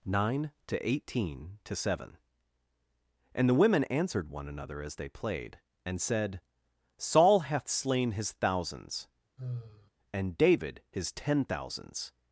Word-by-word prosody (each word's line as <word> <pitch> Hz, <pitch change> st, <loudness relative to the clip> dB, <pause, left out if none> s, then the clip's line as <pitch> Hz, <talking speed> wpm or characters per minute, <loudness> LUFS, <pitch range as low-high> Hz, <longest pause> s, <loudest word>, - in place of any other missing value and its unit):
Nine 110 Hz, +10 st, 0 dB, 0.2 s
to -, -, -3 dB
eighteen 100 Hz, -, -3 dB
to -, -, -7 dB
seven -, -, -3 dB, 1.2 s
And 125 Hz, 0 st, +4 dB
the 125 Hz, -, +6 dB
women 155 Hz, -, +7 dB
answered 130 Hz, -, -1 dB
one 70 Hz, 0 st, -9 dB
another 75 Hz, 0 st, -9 dB
as 75 Hz, 0 st, -8 dB
they 70 Hz, -, -8 dB
played, 70 Hz, -, -6 dB, 0.3 s
and 90 Hz, 0 st, -4 dB
said, 105 Hz, -4 st, -1 dB, 0.6 s
Saul 185 Hz, +5 st, +8 dB
hath 145 Hz, -4 st, -3 dB
slain 125 Hz, -3 st, +1 dB
his 110 Hz, -1 st, -3 dB
thousands, 90 Hz, -4 st, -2 dB, 1.1 s
and 95 Hz, -4 st, -3 dB
David -, -, +4 dB
his -, -, -3 dB
ten 145 Hz, -2 st, 0 dB
thousands. -, -, -6 dB
105 Hz, 125 wpm, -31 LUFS, 90-135 Hz, 1.2 s, Saul